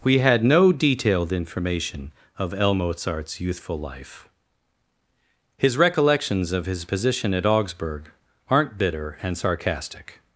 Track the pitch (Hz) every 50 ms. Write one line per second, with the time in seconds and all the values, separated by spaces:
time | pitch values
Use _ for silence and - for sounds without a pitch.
0 | - 131 131 131 127 135 123 113 110 123 147 175 190 185 175 135 - 143 131 127
1 | - 110 95 90 87 82 92 90 85 - - 92 87 90 87 85 - - - 73
2 | 69 71 _ _ _ _ _ - 98 87 98 98 104 101 101 95 90 85 82 -
3 | - 92 82 78 78 - - - 90 90 90 - - - 85 76 73 69 65 67
4 | - - - - - _ _ _ _ _ _ _ _ _ _ _ _ _ _ _
5 | _ _ _ _ _ _ _ _ _ _ _ _ - 135 120 135 170 175 175 160
6 | 147 147 147 143 - - 101 95 90 82 92 92 82 92 92 85 82 - 101 95
7 | 104 127 123 - - 101 95 92 90 104 110 110 104 92 - - 82 78 76 76
8 | 76 - _ _ _ _ _ _ _ - 131 143 151 147 107 95 98 90 78 78
9 | 76 76 76 - - 92 87 - - 95 87 - - 92 80 69 - - - -
10 | - - - - _ _ _